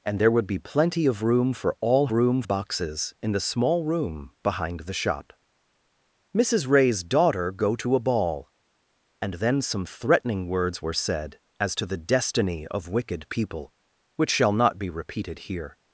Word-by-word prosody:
And 105 -1 -2
there 110 +3 +6
would 115 -3 +2
be 95 -2 -3
plenty 165 +2 +1
of 115 -6 +1
room 125 +3 +3
for 115 - -2
all 130 +5 +4
room 125 +3 +3
boxes 95 -8 -3
in 110 - -1
the 100 -1 0
small 160 - +1
room 85 - -3
behind 85 0 -2
the 90 +4 -9
shop. - - -3 1.0
Missus 225 - +2
Ray's 130 -8 +5
daughter 90 +1 +2
go 100 +3 0
to 125 +3 +1
a - - +4
ball!" 110 - -1 0.7
And 95 -2 -4
then 120 +9 +1
some 100 -7 -2
threatening 95 0 +1
words 90 0 -2
were 80 +1 -4
said 75 -1 -2 0.2
as - - 0
to - - -1
the 95 0 -5
destiny 90 -4 0
of 100 -4 -6
wicked 90 -7 -4
people, 110 -3 -5 0.4
which - - +1
shall 105 - +4
not 110 -4 +3
be 95 -2 -5
repeated 85 -1 -8
here. - - -8
105 Hz, 170 wpm, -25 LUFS, 90-125 Hz, 1.0 s, there